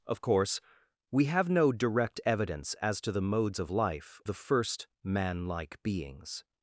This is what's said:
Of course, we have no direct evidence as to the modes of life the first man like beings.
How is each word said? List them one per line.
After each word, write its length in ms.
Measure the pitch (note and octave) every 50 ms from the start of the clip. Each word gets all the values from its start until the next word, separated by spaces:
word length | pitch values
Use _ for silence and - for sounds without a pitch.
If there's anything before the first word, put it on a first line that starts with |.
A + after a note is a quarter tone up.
| _
Of 160 | - A#2 -
course, 380 | - B2 G#2+ F#2+ G2 - - - _ - - _ _ _ _ _ _ _
we 140 | - C3+ D3
have 240 | C#3 E3 F#3 F#3+ F3
no 220 | F3+ F3 D#3 C#3
direct 500 | B2 G#2 B2 A#2+ G#2+ A#2+ A#2+ A#2 _ - -
evidence 480 | A#2 A2+ G#2 G#2+ F#2 E2 D2 D2 - - -
as 200 | - G#2+ G2+ -
to 100 | - A2+
the 100 | F#2+ G2+
modes 380 | F#2+ G2 G#2 A2+ A2+ G#2 F#2+ -
of 120 | F2+ D2+
life 520 | F2+ G#2+ A2+ F#2+ D#2+ D2 - - - - _
the 80 | - G2
first 520 | - - - C#3 B2 A2+ - - - - _ _ _
man 440 | - G2 G2 G2 F#2+ F#2 F2+ F2 F2
like 360 | F2+ F2 E2+ D#2+ D2 - _
beings. 640 | _ A2 G2+ F2+ C#2+ C#2 C2+ C#2 - - - - _ _ _ _